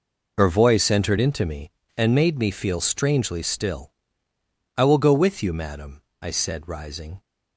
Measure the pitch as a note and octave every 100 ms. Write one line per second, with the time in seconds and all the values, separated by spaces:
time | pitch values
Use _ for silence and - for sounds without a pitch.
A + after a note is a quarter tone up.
0 | _ _ _ - G2 E2 A#2+ A2 - G#2
1 | G2 G2+ C3 - F2 D2 D#2 _ _ -
2 | A2+ C3 E3+ D3 G#2+ - G#2 F2 - -
3 | C#3+ D3 - E2+ - - G2+ D2 - _
4 | _ _ _ _ _ _ _ - C3+ D3
5 | D3 C#3 F#3+ - G2 D#2+ D#2 C#2+ C#2+ C#2
6 | _ _ F2 - - E2 D#2 D#2 D2+ D2+
7 | D#2 F#2 _ _ _